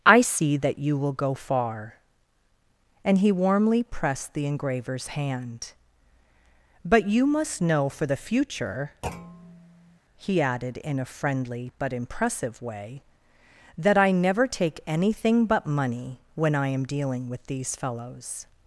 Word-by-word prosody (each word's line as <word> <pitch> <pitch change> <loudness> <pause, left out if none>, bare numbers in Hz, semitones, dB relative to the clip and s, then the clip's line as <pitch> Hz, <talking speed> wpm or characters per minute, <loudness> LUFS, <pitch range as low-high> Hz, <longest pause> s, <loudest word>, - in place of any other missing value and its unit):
I 235 - +12
see 155 -11 +2
that 140 -1 -1
you 145 0 0
will 140 0 -1
go 135 0 -1
far." 115 -5 -3 1.1
And 195 -1 +5
he 210 +2 +6
warmly 200 +5 +4
pressed 135 - -4
the 145 -2 -3
engraver's 130 -3 -4
hand." 125 -5 -6 1.1
But 215 +2 +5
you 240 +6 +4
must 305 -5 0
know 155 -5 +3
for 140 +3 -3
the 140 -3 0
future," 220 - -3 1.3
he 185 -5 0
added 125 -3 -2
in 140 -4 -4
a - - -4
friendly 125 -3 -4
but 135 -2 -4
impressive 125 - -3
way," 120 +3 -11 0.8
that 205 +4 +5
I 195 -1 +7
never 190 +8 +4
take 175 - -2
anything 215 +8 +3
but 220 -6 +1
money 130 -3 -3
when 155 -1 +2
I 140 -1 +1
am 135 0 -2
dealing 130 -2 -4
with 125 +1 -10
these 130 -2 -4
fellows. 125 -1 -8
145 Hz, 140 wpm, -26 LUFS, 125-195 Hz, 1.3 s, I